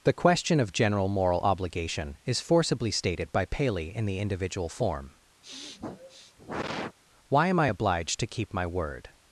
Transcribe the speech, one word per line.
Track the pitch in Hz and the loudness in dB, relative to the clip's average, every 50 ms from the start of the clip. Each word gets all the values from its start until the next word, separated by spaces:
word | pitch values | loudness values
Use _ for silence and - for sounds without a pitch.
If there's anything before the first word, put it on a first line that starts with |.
| _ | _
The | 143 127 | 2 2
question | - - 175 175 - - - 175 147 | 6 6 6 6 6 2 2 4 4
of | 120 92 - | 2 2 2
general | - 117 104 104 101 95 98 | 2 2 4 4 2 2 2
moral | 101 98 92 90 87 87 | 2 2 4 4 2 4
obligation | - 101 95 90 92 82 - 87 82 80 - - 80 73 69 - _ | 4 2 2 2 -2 -4 -4 -4 -4 -4 -4 -4 -6 -8 -10 -8 _
is | - 123 - | -4 -4 -4
forcibly | - - 165 170 160 - 156 120 120 107 | 2 4 4 4 4 2 -2 -2 -2 -2
stated | - - - 101 85 - - - | -2 0 0 -2 -2 -2 -4 -2
by | - 98 92 | 0 -2 0
Paley | - - - 147 127 101 87 80 80 98 | 0 -2 0 0 0 0 -2 -4 -4 -4
in | 117 110 | -4 -2
the | 101 95 | -2 -2
individual | 92 104 101 98 87 95 90 - 98 87 | -2 -2 -2 -2 -2 -4 -4 -2 -4 -4
form, | 80 - - 123 98 80 69 69 65 - _ _ _ _ _ - - - - - 294 - - - - - - - - - - - - _ - - - - - - - - - - - - _ _ _ _ _ _ _ | -6 -4 -2 -2 -2 -2 -4 -8 -12 -18 _ _ _ _ _ -20 -18 -16 -14 -14 -16 -14 -12 -12 -12 -12 -14 -20 -20 -20 -20 -20 -20 _ -20 -14 -8 -8 -6 -6 -6 -6 -6 -8 -10 -12 _ _ _ _ _ _ _
'Why | 135 143 160 185 | 2 4 4 4
am | 190 175 | 4 4
I | 156 | 4
obliged | 127 104 - 117 98 90 85 82 - - - | 2 2 2 2 2 2 0 0 -4 -4 -4
to | 123 | -4
keep | - - - 104 - - | -4 -4 -6 -6 -4 -2
my | 95 90 | -4 -4
word?' | 87 87 92 78 76 67 62 - - _ _ _ _ | -2 -2 -4 -4 -4 -6 -10 -14 -18 _ _ _ _